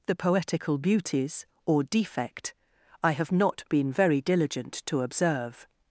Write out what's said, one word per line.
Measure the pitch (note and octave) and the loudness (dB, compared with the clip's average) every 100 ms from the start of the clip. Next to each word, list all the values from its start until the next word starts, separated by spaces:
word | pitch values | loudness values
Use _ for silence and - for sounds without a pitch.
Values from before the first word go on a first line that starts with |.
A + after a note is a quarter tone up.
| - | -2
The | |
poetical | F3+ F3+ F#3 - E3 - C#3+ | 0 2 2 0 -4 -2 0
beauties | E3 G#3+ - C#3+ C3+ - - _ | 2 2 2 -2 -2 -8 -18 _
or | - D3 | 2 2
defect | C#3 A3 G3+ - A#2+ - - - _ _ _ - | 2 0 -2 -4 -6 -8 -14 -16 _ _ _ -2
I | E3 | 0
have | D3+ D#3+ | 0 0
not | F3+ G3 - - | 2 2 -2 0
been | D3 C#3 | 0 2
very | C3 F#3+ C#3+ | 2 2 2
diligent | C3+ F3+ D3+ C3 B2 - | 2 0 0 -4 -8 -12
to | - C#3+ | -4 -2
observe. | B2 - F3 C#3 A#2+ A#2+ - _ _ | -2 -2 -2 -2 -6 -12 -20 _ _